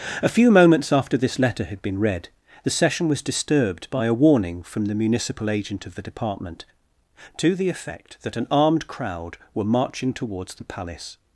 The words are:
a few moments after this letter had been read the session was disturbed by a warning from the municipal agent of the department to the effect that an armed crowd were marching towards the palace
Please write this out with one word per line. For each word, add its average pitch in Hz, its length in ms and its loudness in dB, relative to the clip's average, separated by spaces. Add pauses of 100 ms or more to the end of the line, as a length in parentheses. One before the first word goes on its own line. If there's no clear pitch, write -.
(200)
a 208 80 2
few 233 220 6
moments 170 400 8
after 139 260 2
this 123 220 0
letter 120 260 0
had 101 160 -12
been 98 180 -4
read 101 300 -2 (340)
the 139 60 -2
session 170 380 0
was 147 140 0
disturbed 127 680 -2
by 113 160 -2
a 117 80 2
warning 113 500 4
from - 220 -4
the 104 100 -2
municipal 110 540 -2
agent 104 360 -6
of 92 100 -16
the 104 60 -10
department 98 640 -8 (720)
to 175 180 0
the 185 140 -2
effect - 520 -12
that - 160 -8
an 120 120 -6
armed 151 380 2
crowd 87 500 -10 (160)
were 110 100 -4
marching 123 500 -2
towards 95 420 -10
the - 80 -20
palace - 540 -14 (180)